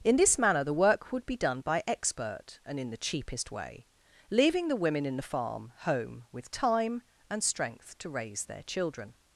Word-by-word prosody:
In 230 +2 +6
this 375 0 +8
manner 150 - +5
the 145 +1 -2
work 195 +7 +4
would 255 -1 -4
be 260 - -3
done 130 - -1
by - - 0
expert, - - -3
and 140 0 -7
in 130 -2 -6
the 115 - -9
cheapest - - -4
way, - - -10 0.5
leaving 325 - +5
the 285 - +1
women 155 - 0
in 135 -1 -3
the 135 - -4
farm 115 -4 -6
home 120 -1 -2
with 125 0 -13
time 230 +1 +1 0.3
and 210 +1 -3
strength 120 - -1
to 180 - -9
raise 110 -8 -5
their - - -13
children. 175 -5 -5
165 Hz, 195 wpm, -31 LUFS, -, 0.5 s, this